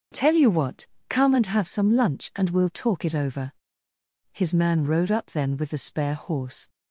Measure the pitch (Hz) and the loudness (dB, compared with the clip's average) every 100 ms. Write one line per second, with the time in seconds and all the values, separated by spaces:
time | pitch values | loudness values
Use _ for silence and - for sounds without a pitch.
0 | _ - 285 330 262 170 131 - - - | _ 0 2 4 4 4 -2 -6 -20 -20
1 | _ 247 269 262 196 208 180 - 202 233 | _ 0 2 2 2 0 -2 0 2 2
2 | 220 131 - - 185 180 180 - 240 180 | 2 -2 -8 -2 0 2 0 0 -2 -2
3 | 165 156 139 135 135 _ _ _ _ _ | -2 -2 -4 -4 -8 _ _ _ _ _
4 | _ _ _ - 165 170 170 165 143 160 | _ _ _ -4 0 2 2 2 2 0
5 | 180 214 - 156 139 139 151 151 - - | 0 -2 -2 -4 -2 -2 -4 -4 -4 -4
6 | 147 151 - 147 127 - - _ _ | -4 -4 -4 -4 -4 -10 -12 _ _